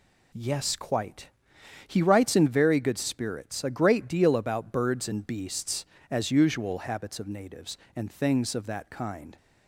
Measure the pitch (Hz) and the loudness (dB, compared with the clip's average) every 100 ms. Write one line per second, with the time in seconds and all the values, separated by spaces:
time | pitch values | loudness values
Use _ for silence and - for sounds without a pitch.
0 | _ _ _ 120 117 143 - - - 120 | _ _ _ -8 -4 -2 -2 -6 -2 -2
1 | 104 - - _ _ _ - - - 180 | -2 -12 -20 _ _ _ -20 -20 -2 2
2 | 170 202 247 196 147 127 156 151 131 113 | 6 6 6 4 6 6 4 4 0 -2
3 | - - 113 82 - - 139 123 175 233 | -6 -6 -6 -8 -10 -6 -6 2 4 4
4 | 127 170 170 123 113 113 110 123 123 127 | 0 2 4 4 0 -4 -4 -2 0 -2
5 | 117 107 101 113 92 - - - - _ | -4 -6 -6 -8 -6 -8 -6 -8 -10 _
6 | _ 123 107 135 156 127 101 90 - 110 | _ -4 2 4 4 2 -4 -6 -6 -8
7 | 104 - 98 101 95 87 92 - _ - | -8 -10 -10 -10 -12 -14 -14 -16 _ -10
8 | 107 - 139 131 117 120 104 104 - - | -10 -2 0 2 0 -6 -6 -10 -10 -8
9 | 113 87 78 - _ _ | -8 -8 -14 -20 _ _